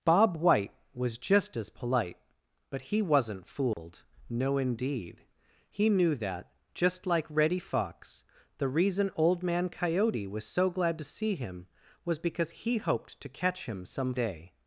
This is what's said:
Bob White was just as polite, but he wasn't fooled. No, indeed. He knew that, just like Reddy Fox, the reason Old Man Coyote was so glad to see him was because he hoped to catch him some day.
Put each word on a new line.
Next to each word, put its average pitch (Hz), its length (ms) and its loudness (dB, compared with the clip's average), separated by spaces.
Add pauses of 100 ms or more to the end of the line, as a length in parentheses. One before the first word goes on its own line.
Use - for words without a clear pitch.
Bob 180 340 4
White 147 340 4 (220)
was 123 240 -2
just - 380 2
as 110 140 -4
polite, 120 480 -2 (520)
but 135 140 -6
he 214 180 0
wasn't 120 460 2
fooled. 98 560 -2 (260)
No, 131 280 0
indeed. 127 680 -2 (460)
He 214 200 2
knew 175 260 4
that, 95 360 -4 (220)
just - 320 0
like 170 240 0
Reddy 156 300 2
Fox, - 640 -4 (340)
the 139 100 0
reason 185 480 2
Old 170 280 2
Man 175 260 0
Coyote 170 580 0
was 104 180 -6
so 185 240 0
glad 175 280 0
to 156 60 -8
see 214 320 -2
him 92 320 -8 (380)
was 170 140 -2
because 170 320 -4
he 240 260 -4
hoped - 440 -2
to - 80 -12
catch - 360 -4
him 95 200 -6
some 127 280 -4
day. 95 400 -4 (140)